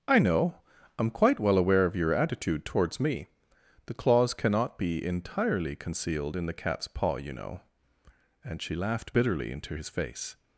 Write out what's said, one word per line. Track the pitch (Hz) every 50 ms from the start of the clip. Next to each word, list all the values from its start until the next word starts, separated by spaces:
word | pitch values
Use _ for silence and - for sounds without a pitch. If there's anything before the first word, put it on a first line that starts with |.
| _
"I | - 269 233
know! | 135 92 82 85 151 175 - - _ _ _ _ - _ _
I'm | - 113 113
quite | - - 208 254 285 -
well | 107 104 98
aware | 95 90 92 95 95 92
of | 87 95
your | 92 82 80 78
attitude | 87 147 80 - - - 92 80 73 -
towards | - - 110 90 82 - -
me. | 127 156 139 69 - _ _ _ _ _ _ _ _ _ _ _ _
The | - 117
claws | - - 135 120 120 123 123 -
cannot | - - 113 104 107 120 - -
be | - 95 87 85 80 -
entirely | 90 90 90 87 - - 190 220 240 156 95 82 71 76
concealed | _ - 85 82 - - - 80 73 71 73 82
in | 90 87
the | 82 85
cat's | - - 90 - - -
paw, | - _ - - 87 73
you | 64 69 71 65
know;" | 58 50 50 - 87 _ _ _ _ _ _ _ _ _ - _ _ _ _ _ _ _
and | 131 80 80
she | - - 82
laughed | 85 92 107 113 107 - -
bitterly | - 117 123 123 92 73 58 55
into | 64 76 - - 78
his | 76 76 -
face. | _ 92 78 58 57 - - - - _ _ _ _